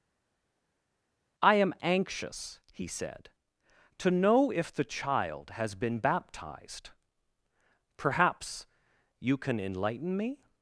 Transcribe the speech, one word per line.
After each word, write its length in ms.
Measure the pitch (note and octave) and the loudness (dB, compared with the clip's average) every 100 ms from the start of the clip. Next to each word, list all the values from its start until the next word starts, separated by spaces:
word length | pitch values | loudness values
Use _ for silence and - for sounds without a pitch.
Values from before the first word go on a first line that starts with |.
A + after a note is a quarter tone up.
| _ _ _ _ _ _ _ _ _ _ _ _ _ _ | _ _ _ _ _ _ _ _ _ _ _ _ _ _
"I 140 | F#3+ G#3 | 4 6
am 200 | F#3+ - | 4 2
anxious," 760 | E3 F#3 F#3 - C2+ - - - _ | 0 0 0 -6 -8 -10 -14 -16 _
he 160 | - F2 | -10 -8
said, 420 | - E2 - - _ _ _ _ _ _ - | -6 -8 -10 -20 _ _ _ _ _ _ -2
"to 100 | F#3 | 2
know 400 | F3+ G3 A#3+ C#4 | 4 6 6 4
if 220 | E3+ E3 | 0 -2
the 120 | - | -4
child 680 | C#3+ - C#3 C3 F2+ D2 C#2+ | -4 -4 -2 0 0 -6 -12
has 240 | - A2 F#2+ | -6 -6 -2
been 240 | A#2 A#2 | -4 2
baptized. 880 | C3+ F3 - - D2+ C#2+ - - - _ _ _ _ _ _ _ _ _ _ - | 2 0 -4 -14 -12 -12 -14 -16 -18 _ _ _ _ _ _ _ _ _ _ -2
Perhaps 720 | D3 B2+ F3 - - - - _ _ _ _ _ | 0 4 2 2 -12 -12 -16 _ _ _ _ _
you 180 | A#2 C#3 | -2 0
can 220 | - A2+ | 0 -2
enlighten 580 | G2 F#2 G2+ A#2 E3+ F#3+ | -2 -2 -2 -2 -4 -4
me?" 260 | A3+ C#4+ _ _ | -4 -8 _ _